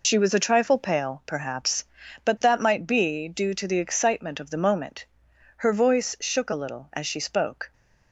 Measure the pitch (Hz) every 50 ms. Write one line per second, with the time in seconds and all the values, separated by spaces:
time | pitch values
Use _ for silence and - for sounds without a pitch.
0 | - - 226 214 202 190 214 196 - - 233 233 226 - 269 254 - 190 165 147
1 | 139 135 131 139 _ - 156 143 147 131 127 131 - - - - - _ _ -
2 | - - - - _ 233 220 - - 240 240 226 - 220 214 190 170 160 247 247
3 | 185 160 151 151 156 165 175 - 196 196 196 190 202 185 185 180 175 - - -
4 | - 226 226 - 180 165 143 - 143 147 156 156 175 196 208 175 135 - _ -
5 | - _ _ _ _ _ _ _ - - _ - - 226 214 208 240 254 254 247
6 | 226 - - _ - - - 262 240 - 165 147 143 127 120 123 139 _ - 147
7 | 151 - - 156 - - - 202 160 - - _ - - _ _ _ _ _ _
8 | _ _